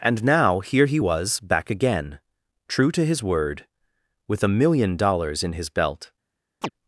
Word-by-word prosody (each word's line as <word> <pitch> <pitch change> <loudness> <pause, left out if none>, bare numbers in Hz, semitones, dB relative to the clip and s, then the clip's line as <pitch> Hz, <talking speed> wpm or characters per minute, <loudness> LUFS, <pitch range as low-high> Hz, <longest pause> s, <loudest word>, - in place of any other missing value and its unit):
And 115 -1 0
now 130 - +4
here 135 +8 +3
he 150 +2 0
was 95 - 0
back 95 - -1
again, 95 - -2 0.5
true 130 +3 +2
to 165 -1 +1
his 160 -6 -1
word, 75 -6 -3 0.6
with 105 0 -1
a 100 -1 +1
million 125 - +2
dollars 85 -6 -1
in 85 -2 -4
his 85 0 -7
belt. - - -3
100 Hz, 155 wpm, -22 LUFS, 85-135 Hz, 0.6 s, now